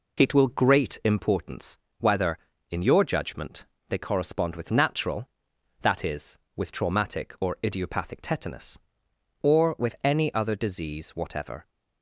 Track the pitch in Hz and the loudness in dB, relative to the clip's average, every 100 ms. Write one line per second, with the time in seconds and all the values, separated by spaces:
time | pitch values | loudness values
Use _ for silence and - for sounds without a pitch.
0 | _ - 135 139 135 - 127 139 120 - | _ 2 4 6 4 4 6 6 4 -2
1 | 110 107 - 95 - 60 - - _ _ | 0 2 2 0 -2 -8 -8 -8 _ _
2 | 110 101 90 80 _ _ _ 85 95 170 | 2 2 0 -2 _ _ _ -2 4 4
3 | 190 80 73 - 76 - - _ _ 98 | 4 -2 -4 -8 -10 -10 -18 _ _ -6
4 | - 98 87 - 87 85 - 117 151 - | -2 -2 -2 -2 -4 -4 -2 0 0 -2
5 | 90 78 123 _ _ _ _ _ - 101 | -4 -6 -8 _ _ _ _ _ 0 2
6 | 85 73 - - _ - 95 - 92 95 | -2 -4 -6 -10 _ -8 -6 -2 0 0
7 | 98 - - - 92 87 107 98 90 95 | 0 -6 -8 -4 -4 -2 -4 -4 -4 -4
8 | - 82 - 160 - 64 - - _ _ | -6 -12 -6 -6 -6 -8 -12 -12 _ _
9 | _ _ _ _ 143 156 165 - 120 - | _ _ _ _ 2 4 4 0 -4 0
10 | 143 151 156 110 107 104 110 90 78 76 | 0 2 0 0 -2 -2 -2 -2 -6 -6
11 | - - 82 76 71 60 _ _ _ _ | -8 -8 -6 -6 -8 -12 _ _ _ _